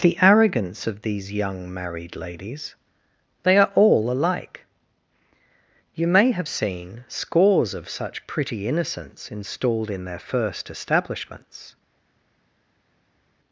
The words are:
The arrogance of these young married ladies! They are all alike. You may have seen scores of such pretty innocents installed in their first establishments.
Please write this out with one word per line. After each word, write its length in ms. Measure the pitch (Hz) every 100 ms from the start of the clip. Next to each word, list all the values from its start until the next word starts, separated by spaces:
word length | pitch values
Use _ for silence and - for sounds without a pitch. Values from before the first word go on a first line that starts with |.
The 160 | 175 -
arrogance 680 | 190 220 220 123 92 101 -
of 160 | 104
these 280 | 110 104 98
young 400 | 101 98 95 90
married 440 | 90 90 85 85
ladies! 580 | 80 85 87 98 147 - - _ _ _ _ _ _
They 160 | 180 196
are 100 | 196
all 340 | - 208 127 113
alike. 560 | 127 170 175 52 - _ _ _ _ _ _ _ _ _ _ _ _ _
You 140 | - 170
may 240 | 185 247
have 180 | 180 160
seen 560 | - 104 90 87 110 123
scores 640 | - - 170 196 185 107
of 140 | 95 85
such 360 | - 110 - -
pretty 400 | - 135 110 101
innocents 640 | 160 160 - 76 - -
installed 580 | 107 101 - 123 113 107
in 140 | 95
their 160 | 90 87
first 500 | - 127 110 - -
establishments. 1040 | - - 160 - - - - _ - - _ _ _ _ _ _ _ _ _ _ _ _ _ _ _ _ _ _